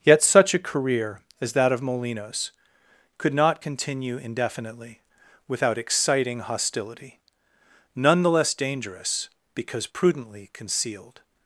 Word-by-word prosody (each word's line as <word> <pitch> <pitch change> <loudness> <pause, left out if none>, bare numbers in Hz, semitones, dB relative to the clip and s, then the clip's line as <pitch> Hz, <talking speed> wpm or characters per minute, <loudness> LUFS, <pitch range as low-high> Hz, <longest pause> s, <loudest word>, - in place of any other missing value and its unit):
Yet 150 0 +8
such 195 -3 +8
a 180 - +2
career 125 - -3 0.2
as 120 -2 -5
that 130 -2 +4
of 130 -1 -1
Molinos 120 -5 -5 0.7
could 155 - -1
not 155 +2 +3
continue 135 -4 -6
indefinitely 115 -1 -7 0.5
without - - -1
exciting 125 -3 +1
hostility, - - -5 0.8
none 150 +7 +5
the 175 - +4
less 160 -2 +3
dangerous 130 -9 -4 0.3
because - - -6
prudently 115 - -2
concealed. 105 -1 -5
130 Hz, 115 wpm, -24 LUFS, 115-150 Hz, 0.8 s, Yet